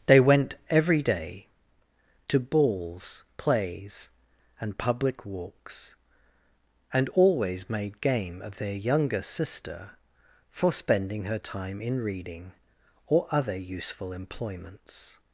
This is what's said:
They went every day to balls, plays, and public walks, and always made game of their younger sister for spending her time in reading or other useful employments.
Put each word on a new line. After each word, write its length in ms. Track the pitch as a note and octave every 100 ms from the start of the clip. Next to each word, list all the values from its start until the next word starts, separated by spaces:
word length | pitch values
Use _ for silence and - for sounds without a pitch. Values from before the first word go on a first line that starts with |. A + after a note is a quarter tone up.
| -
They 120 | C3+
went 360 | C3 C#3+ C3 - _
every 320 | D#3+ D#3+ D#3
day 460 | C#3 F2+ D#2+ F#2+ _ _ _ _ _ _ _ _ -
to 120 | C#3
balls, 840 | B2 D#3 C#3 F#2+ E2+ F2+ - - _ -
plays, 720 | - A#2+ F#2+ F2 G2+ - - _ _ _ _ _
and 180 | G#2+ -
public 480 | B2 A#2+ C3+ -
walks, 720 | G2+ F#2+ F2 _ - - - _ _ _ _ _ _ _ _ _ _
and 160 | C3 C3+
always 640 | F#3 F#3+ D#3 F#2+ F#2 F#2+
made 300 | A2 G#2 -
game 420 | C3+ B2 F#2 F2+
of 160 | G2+ -
their 160 | G2+
younger 480 | G2+ G#2+ D3 C#3+ G2+
sister 680 | - - D#3 - - E2+ G2 - _ _ _ _ _
for 220 | - F3+
spending 540 | - - G#2 F#2+ G#2+ G2
her 120 | A2
time 420 | - G2 F#2 G2
in 200 | A#2 C3
reading 520 | A2 F#2+ F2+ E2 F#2 - _ _ _ _ _
or 220 | D#3+ -
other 260 | D3 A#2+ F#2+
useful 560 | F2+ F#2 - - F#2
employments. 1080 | F#2 F#2 - A2+ F2+ E2+ G2 - - - - _